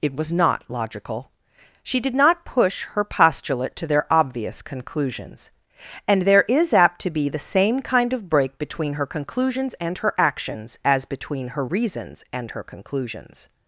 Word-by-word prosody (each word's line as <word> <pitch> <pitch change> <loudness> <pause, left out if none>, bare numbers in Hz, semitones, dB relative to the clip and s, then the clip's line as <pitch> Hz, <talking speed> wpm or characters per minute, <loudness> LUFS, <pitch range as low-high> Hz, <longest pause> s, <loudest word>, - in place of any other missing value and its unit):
It 145 -3 -2
was 155 +3 -2
not 170 -1 +2
logical; 115 0 -7 0.5
she 255 - +1
did 260 0 -3
not 325 +5 +5
push 195 -6 +1
her 210 - -2
postulate 140 -9 +2
to 165 - -4
their 150 -1 +1
obvious 135 -8 +2
conclusions; 135 -1 -6 0.6
and 195 -2 +4
there 200 +1 +7
is 315 +8 +3
apt 175 0 +6
to 185 - -1
be 150 -3 -1
the 155 - -5
same 205 - +3
kind 250 -1 +1
of 220 -8 -5
break 135 -4 +1
between 150 0 -4
her 145 0 -2
conclusions 255 - -2
and 170 +1 -5
her - - 0
actions 110 +2 0
as 135 -1 +3
between 135 -2 -6
her 140 +1 -4
reasons 195 - -2
and 125 -3 -6
her - - -8
conclusions. 115 +1 -7
155 Hz, 165 wpm, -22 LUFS, 135-205 Hz, 0.6 s, there